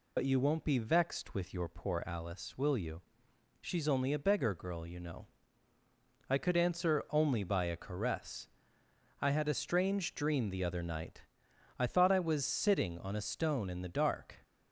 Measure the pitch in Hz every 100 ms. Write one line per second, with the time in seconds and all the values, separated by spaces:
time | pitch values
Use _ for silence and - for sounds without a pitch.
0 | _ - 135 131 139 160 - 131 110 170
1 | 165 - - 101 90 90 85 - 101 87
2 | 90 85 85 85 - - 147 127 82 80
3 | _ _ _ _ _ _ - 175 147 131
4 | 131 147 190 202 123 90 90 85 82 87
5 | 87 - - _ _ _ _ _ _ _
6 | _ _ _ 135 185 170 175 165 170 151
7 | - 151 156 117 92 98 87 82 - 90
8 | 120 92 - - - _ _ _ _ _
9 | _ _ 135 147 147 147 - 180 190 202
10 | 170 - 147 147 107 92 90 87 85 80
11 | 82 - - _ _ _ - - 127 185
12 | 180 190 165 151 131 - - 180 98 85
13 | 95 104 - - 160 139 95 90 90 139
14 | 151 - - - _ _ _